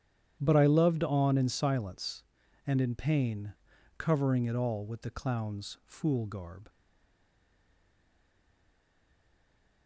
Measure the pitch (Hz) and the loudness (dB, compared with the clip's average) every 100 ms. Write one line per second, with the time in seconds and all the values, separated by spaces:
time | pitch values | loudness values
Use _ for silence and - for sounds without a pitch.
0 | _ _ _ _ 143 151 143 151 175 160 | _ _ _ _ 2 6 6 6 4 2
1 | 151 143 139 135 127 - 143 135 101 90 | 0 2 4 2 2 0 -2 -2 -4 -10
2 | - - _ _ _ _ - 131 127 117 | -12 -14 _ _ _ _ -2 0 0 -2
3 | 143 151 123 107 101 - _ _ _ _ | 0 0 0 -4 -10 -14 _ _ _ _
4 | 165 151 139 127 117 120 123 107 104 117 | 0 2 2 2 0 -2 -2 -4 -6 -10
5 | 120 - 135 120 107 101 - - _ - | -10 -6 -4 -4 -4 -8 -10 -16 _ -6
6 | 160 127 107 101 87 92 107 _ _ _ | -2 -2 -4 -8 -12 -16 -20 _ _ _
7 | _ _ _ _ _ _ _ _ _ _ | _ _ _ _ _ _ _ _ _ _
8 | _ _ _ _ _ _ _ _ _ _ | _ _ _ _ _ _ _ _ _ _
9 | _ _ _ _ _ _ _ _ | _ _ _ _ _ _ _ _